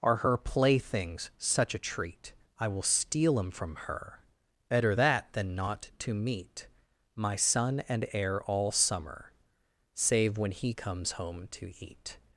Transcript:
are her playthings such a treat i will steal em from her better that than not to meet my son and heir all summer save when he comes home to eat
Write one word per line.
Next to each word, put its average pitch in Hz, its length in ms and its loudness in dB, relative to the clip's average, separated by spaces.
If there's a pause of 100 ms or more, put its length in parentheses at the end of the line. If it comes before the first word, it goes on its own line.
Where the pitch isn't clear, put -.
are 117 140 4
her 127 200 2
playthings 120 1000 2
such - 380 2
a - 40 -4
treat - 540 -8 (260)
i 110 80 2
will 98 140 0
steal 151 580 4
em 92 120 -2
from 82 240 -6 (120)
her - 340 -8 (480)
better 117 260 4
that 127 400 2
than 95 220 -2
not 98 440 -4
to 120 140 -4
meet 104 540 -6 (480)
my 104 200 -2
son 127 540 0
and 117 240 0
heir 98 300 0
all 101 280 0
summer - 600 -2 (600)
save 110 440 2
when 104 160 0
he 120 200 -2
comes 90 420 -4
home 87 340 -8
to 92 320 -12
eat - 380 -16 (180)